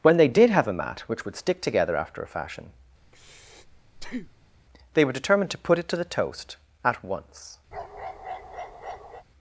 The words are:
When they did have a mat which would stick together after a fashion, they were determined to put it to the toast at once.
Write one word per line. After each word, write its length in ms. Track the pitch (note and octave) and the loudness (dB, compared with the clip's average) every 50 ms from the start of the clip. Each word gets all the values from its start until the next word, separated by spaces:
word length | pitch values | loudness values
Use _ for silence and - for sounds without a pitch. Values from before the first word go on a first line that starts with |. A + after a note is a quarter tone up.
When 160 | - D#3+ E3+ | 6 6 6
they 100 | E3+ D#3 | 8 6
did 220 | C3+ A#2 G3 A#3 B3 | 6 8 6 6 6
have 180 | G3+ E3+ A#2+ | 6 2 2
a 60 | A2+ F#2 | 2 -4
mat 300 | E2+ C#2+ B1 - - - | -4 -6 -8 -8 -12 -8
which 180 | - A#2 - - | -8 -8 -8 -8
would 100 | G2+ F2 | -12 -12
stick 260 | - - F#3 F3 - | -6 -4 -4 -4 -2
together 340 | - C3 A2+ G2 E2+ E2 E2+ | -4 -2 0 0 0 2 0
after 260 | D2 D#2+ - - - | -4 -4 -6 -10 -14
a 60 | E2 | -14
fashion, 440 | - - E2 C#2+ - - D#2 D#2 D#2 - _ - _ _ _ _ - - _ - - - - - - - - - - - - _ - _ - - - - A#3+ E3+ - _ _ _ _ _ _ _ _ _ - - _ | -10 -10 -10 -10 -10 -12 -16 -18 -20 -20 _ -20 _ _ _ _ -20 -20 _ -20 -20 -20 -20 -20 -20 -20 -20 -20 -20 -20 -20 _ -20 _ -16 -14 -10 -10 -10 -12 -12 _ _ _ _ _ _ _ _ _ -20 -20 _
they 120 | _ D#3+ D3+ | _ 4 4
were 80 | C3 | 4
determined 360 | B2 C3+ - - G3+ G3+ G3 - | 2 -6 2 2 2 2 2 -2
to 60 | E3+ | -6
put 220 | - - - E3+ E3+ | -8 2 2 2 2
it 100 | E3+ - | 2 -4
to 80 | - | -4
the 80 | E3+ F3 | -4 -4
toast 520 | - - - F#2 C2+ - - - - - _ _ _ _ _ - | -4 -2 -4 -4 -4 -6 -12 -16 -18 -20 _ _ _ _ _ -2
at 180 | B2 A2+ - | -2 -2 0
once. 540 | - F#2 F#2+ D#2+ - _ - - - - - _ _ _ - - - - - - - - - - - - - - - - - - - - - - - - - - - - - - _ _ _ _ | -6 -8 -8 -8 -8 _ -20 -20 -20 -20 -20 _ _ _ -16 -16 -16 -16 -16 -16 -16 -16 -16 -14 -14 -14 -14 -14 -14 -16 -16 -16 -16 -16 -18 -18 -16 -16 -16 -16 -18 -20 -20 -20 _ _ _ _